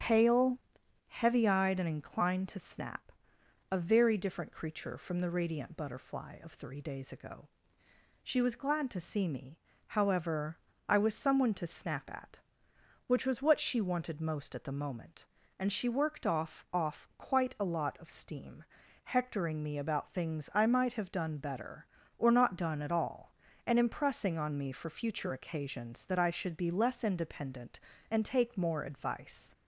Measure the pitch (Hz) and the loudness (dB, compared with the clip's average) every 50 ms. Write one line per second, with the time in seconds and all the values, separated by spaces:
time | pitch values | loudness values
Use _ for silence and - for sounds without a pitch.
0 | - - 226 220 226 233 240 247 254 262 254 - _ _ _ _ _ _ _ _ | 4 6 6 8 8 8 6 6 4 4 2 -2 _ _ _ _ _ _ _ _
1 | _ _ - - 233 233 233 247 226 208 190 190 190 190 190 180 180 165 156 151 | _ _ -6 2 2 4 6 6 4 6 4 4 4 2 2 0 0 -2 -2 -4
2 | - - - - 175 180 185 185 190 - - 180 - - - - 135 123 - - | -6 -6 -2 0 0 0 2 0 -2 -4 -6 -10 -10 -10 -8 -8 -8 -6 -8 -10
3 | _ - - _ _ _ _ _ _ _ _ _ _ _ 190 185 170 170 220 226 | _ -14 -20 _ _ _ _ _ _ _ _ _ _ _ -2 -2 4 6 6 6
4 | 240 233 220 196 185 190 - - 156 - - - - 156 - - - - - 135 | 8 6 4 2 0 -4 -4 -4 -10 -10 -8 -8 -8 -6 -6 -6 -8 -8 -8 -8
5 | - - 175 175 180 175 170 180 175 170 165 151 123 - - - 156 139 127 131 | -6 -4 -2 0 0 0 0 0 0 0 -2 -4 -6 -8 -8 -8 -6 -6 -6 -10
6 | - - - 131 - 139 - - - 160 - - - 123 135 143 143 147 135 135 | -10 -8 -8 -8 -8 -10 -16 -14 -14 -16 -12 -10 -10 -10 -8 -8 -6 -6 -8 -6
7 | 135 - - - - - - - 151 - _ _ _ _ _ _ _ _ _ _ | -8 -10 -12 -12 -10 -12 -12 -12 -16 -20 _ _ _ _ _ _ _ _ _ _
8 | _ _ _ _ _ - - 254 247 247 220 - - 277 302 311 285 254 - 180 | _ _ _ _ _ -2 0 2 2 2 0 -2 0 0 0 0 0 -2 -4 -6
9 | - - - 208 190 170 143 123 - 131 156 _ _ _ _ _ _ _ - 214 | -6 -2 0 0 0 0 0 -4 -6 -12 -18 _ _ _ _ _ _ _ 0 2
10 | 202 202 185 180 165 170 160 151 147 151 165 _ _ _ _ _ _ - 202 202 | 4 4 4 2 2 0 -2 0 -2 -4 -6 _ _ _ _ _ _ 4 4 6
11 | 208 220 - - - 277 269 269 262 233 202 - 175 160 - - - 170 156 139 | 6 4 0 2 2 2 4 4 4 2 2 0 -4 -6 -6 -6 -6 -4 -6 -6
12 | - - - - - - - - _ _ _ _ _ _ _ _ _ _ - _ | -6 -8 -12 -12 -12 -16 -20 -20 _ _ _ _ _ _ _ _ _ _ -20 _
13 | _ - 247 240 - 262 254 - 262 302 302 - - - - 233 202 180 175 175 | _ 0 0 2 2 0 -2 2 6 6 6 6 4 0 0 0 0 2 0 -2
14 | 160 - 156 147 160 160 156 147 - - - 123 _ - 139 143 147 143 127 113 | -2 -4 -6 -4 -2 -2 -2 -4 -6 -6 -8 -6 _ -6 -4 -4 -4 -4 -6 -8
15 | 113 - _ - - _ _ _ _ _ _ - 190 202 - - - 240 233 262 | -10 -14 _ -18 -18 _ _ _ _ _ _ -2 -2 0 0 2 0 0 2 2
16 | 294 302 - - - 208 170 156 160 - - - - _ - 180 165 151 - - | 0 0 0 -2 0 2 2 2 0 -2 -8 -18 -10 _ 0 0 0 0 -2 -6
17 | - _ _ - - - 269 262 262 247 - - 202 180 170 165 151 143 - - | -18 _ _ -20 -4 2 2 2 2 2 -2 -2 -2 0 0 0 0 -2 -2 -6
18 | 160 - - - - - - - 139 131 127 139 156 _ - - - - - _ | -14 -12 -10 -10 -8 -8 -10 -10 -10 -12 -14 -16 -18 _ -20 -20 -20 -20 -20 _
19 | _ - - 247 247 - - 208 175 160 156 151 151 151 147 143 143 160 151 143 | _ 0 0 0 0 0 -4 -2 -2 0 -2 -2 -2 -2 -2 -2 -2 0 0 0
20 | - - - 185 170 160 160 156 147 - - 202 220 233 240 254 254 247 - - | -2 -2 -4 -2 -2 -2 -2 -4 -6 -2 0 2 4 4 4 2 2 0 -2 -4
21 | 196 - - 185 165 160 151 147 131 143 139 120 - - - - - _ _ - | -8 -4 -4 -4 -4 -4 -4 -6 -6 -6 -6 -6 -8 -10 -12 -14 -16 _ _ -20
22 | - _ _ - 208 233 233 247 247 - 180 - 180 160 156 147 147 147 170 170 | -20 _ _ 4 4 6 8 6 6 4 2 0 -2 0 0 -2 -2 0 2 2
23 | 139 123 - - - - _ _ _ - - _ _ - 233 240 240 233 - - | 0 0 -4 -10 -18 -20 _ _ _ -20 -20 _ _ 2 4 4 4 2 2 0
24 | 294 285 262 - - 190 165 165 151 151 147 143 139 135 131 - - 160 - - | 0 0 0 0 -2 0 0 0 -2 -2 -2 -2 -2 -4 -6 -6 -8 -10 -6 -4
25 | - 226 - - - - - - - - - 151 143 135 - 135 120 117 117 - | -4 -4 -4 -2 -4 -4 -6 -6 -8 -6 -4 -4 -4 -4 -6 -6 -8 -8 -10 -12
26 | - - 185 185 175 170 170 - - 180 165 - 180 170 175 185 226 254 247 - | -4 -2 2 2 2 2 0 0 -4 -4 -2 0 -2 0 2 4 2 2 2 0
27 | - 208 190 165 165 - - - 160 135 127 127 120 - - - - - - - | 0 0 0 0 -2 -4 -4 -8 -6 -6 -6 -8 -12 -12 -14 -18 -20 -20 -20 -20
28 | _ _ 220 220 214 - - 254 240 233 - 190 175 170 160 151 - - 143 - | _ _ 0 0 0 2 4 2 2 2 0 0 0 2 0 0 -2 -6 -8 -4
29 | - 131 - - - - - - - - - _ _ | -4 -4 -4 -4 -8 -14 -14 -12 -14 -16 -18 _ _